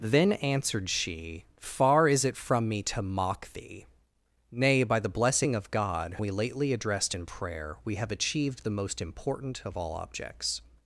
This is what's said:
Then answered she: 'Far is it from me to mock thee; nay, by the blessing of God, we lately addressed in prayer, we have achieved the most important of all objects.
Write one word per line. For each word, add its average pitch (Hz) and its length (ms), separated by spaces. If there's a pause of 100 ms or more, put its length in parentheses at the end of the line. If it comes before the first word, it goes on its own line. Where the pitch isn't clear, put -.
Then 147 300
answered 135 560
she: 82 560 (140)
'Far 143 480
is 139 180
it 127 100
from 117 320
me 107 140
to - 220
mock 95 500
thee; - 320 (640)
nay, 131 300
by 113 180
the 107 100
blessing 127 440
of 107 160
God, 90 500
we 104 120
lately 127 400
addressed 104 460
in 85 100
prayer, 78 580
we 107 120
have 110 160
achieved 139 500
the 110 80
most 101 320
important 131 640
of 95 100
all 82 180
objects. - 680 (240)